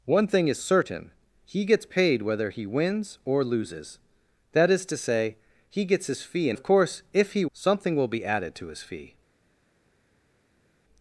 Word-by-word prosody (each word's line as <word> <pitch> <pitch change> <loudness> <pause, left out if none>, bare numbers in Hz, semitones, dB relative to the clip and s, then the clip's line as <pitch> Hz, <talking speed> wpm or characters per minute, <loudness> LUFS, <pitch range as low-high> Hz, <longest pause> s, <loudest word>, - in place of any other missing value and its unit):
One 210 +2 +4
thing 185 -4 +3
is 135 - -1
certain: 155 - 0 0.3
he 195 +3 -3
gets 215 0 +3
paid 175 - +3
whether 110 0 -2
he 110 +3 -9
wins 185 - -2
or 140 +1 +1
loses; 110 - -5 0.5
that 170 +4 +6
is 190 -1 +3
to 155 - -4
say, 110 -3 -1 0.3
he 205 +1 -3
gets 190 -1 +1
his 135 -1 -5
fee 170 -4 -2
in - - -2
of - - -7
course 190 -1 +3
if 200 +1 +3
he 200 -4 +1
something 190 -3 0
will 135 -3 +2
be 115 0 -5
added 105 0 -2
to - - -12
his - - -12
fee. - - -14
165 Hz, 175 wpm, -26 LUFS, 115-190 Hz, 0.5 s, that